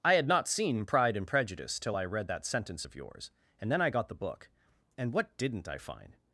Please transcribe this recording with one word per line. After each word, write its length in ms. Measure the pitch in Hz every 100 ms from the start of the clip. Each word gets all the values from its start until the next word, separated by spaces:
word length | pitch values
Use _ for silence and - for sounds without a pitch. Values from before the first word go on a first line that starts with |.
"I 120 | 165
had 120 | 180 139
not 200 | 175 -
seen 380 | - 214 113
'Pride 300 | 104 135 120
and 120 | 104 92
Prejudice' 520 | 139 113 87 62 -
till 180 | 120
I 100 | 98
read 240 | 92 107 92
that 180 | 85
sentence 400 | - 123 104 82
of 120 | 73
yours, 360 | 67 64 - - _ _ _
and 100 | 107
then 100 | 160
I 100 | 165
got 180 | 120 107
the 60 |
book. 340 | 85 92 - - _ _ _ _ -
And 160 | 123
what 240 | 156 214 -
didn't 320 | 131 110 80
I 80 | 69
find? 380 | - 55 50 - _